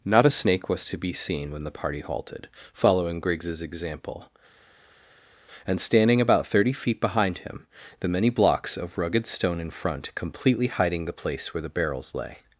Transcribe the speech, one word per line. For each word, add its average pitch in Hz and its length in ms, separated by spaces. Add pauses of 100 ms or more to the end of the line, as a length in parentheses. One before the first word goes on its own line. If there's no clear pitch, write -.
Not 110 220
a 147 60
snake 92 400
was 92 160
to - 120
be 90 140
seen 73 400
when 76 140
the - 60
party 73 280
halted, - 480 (260)
following 90 460
Griggs's 82 420
example, 80 680 (1400)
and 92 140
standing 117 400
about 117 260
thirty 107 260
feet - 280
behind 101 380
him, - 260 (360)
the 90 80
many 92 200
blocks 98 480
of 87 220
rugged 95 260
stone 87 360
in 82 100
front - 440
completely 123 520
hiding 85 400
the 85 60
place - 420
where 82 80
the 76 80
barrels 73 420
lay. - 300 (160)